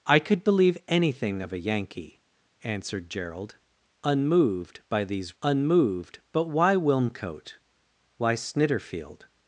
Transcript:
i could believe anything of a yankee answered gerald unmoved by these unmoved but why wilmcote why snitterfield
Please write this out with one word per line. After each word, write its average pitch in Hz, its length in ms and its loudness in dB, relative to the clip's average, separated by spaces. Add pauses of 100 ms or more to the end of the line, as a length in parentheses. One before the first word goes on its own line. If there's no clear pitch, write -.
i 147 100 6
could 202 260 2
believe 185 440 4
anything 127 560 0
of 90 100 -8
a 90 60 -6
yankee 98 600 -6 (440)
answered 98 460 -8
gerald 90 480 -10 (460)
unmoved 139 760 0 (100)
by 107 140 0
these 95 380 -8
unmoved 143 760 0 (140)
but 160 120 0
why 165 320 2
wilmcote 127 800 -2 (640)
why 117 180 0
snitterfield 101 920 -4 (220)